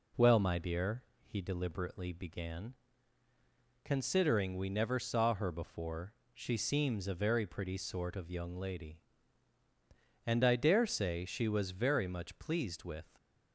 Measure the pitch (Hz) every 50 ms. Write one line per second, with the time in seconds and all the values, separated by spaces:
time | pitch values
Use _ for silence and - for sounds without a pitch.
0 | _ _ - - 117 120 120 107 98 92 87 87 82 87 85 87 92 98 113 123
1 | - _ _ _ _ - - 101 87 95 92 87 90 87 80 98 90 87 - -
2 | 90 90 85 87 95 82 - 90 82 82 82 85 101 120 127 _ _ _ _ _
3 | _ _ _ _ _ _ _ _ _ _ _ _ _ _ _ _ _ - 143 135
4 | 127 - - 185 180 156 120 104 98 92 92 92 95 95 98 104 113 110 127 123
5 | - - - 117 113 117 110 95 107 92 80 82 80 - - - 82 82 82 80
6 | 87 104 _ _ _ _ _ - - - 120 110 - - 143 147 147 135 117 101
7 | 90 98 92 87 104 107 117 117 107 95 - - 98 92 95 95 - - - 92
8 | 87 90 - 98 85 85 90 87 85 87 87 90 95 95 92 82 78 78 80 82
9 | _ _ _ _ _ _ _ _ _ _ _ _ _ _ _ _ _ _ - _
10 | _ _ _ _ _ 117 117 120 127 123 123 120 131 151 185 220 240 - - -
11 | 104 90 85 85 90 - - - 120 110 104 104 98 92 92 92 113 135 147 131
12 | 98 90 90 87 85 - - _ - - 165 175 131 90 82 - - 85 78 78
13 | - _ _ _ _ _ _ _ _ _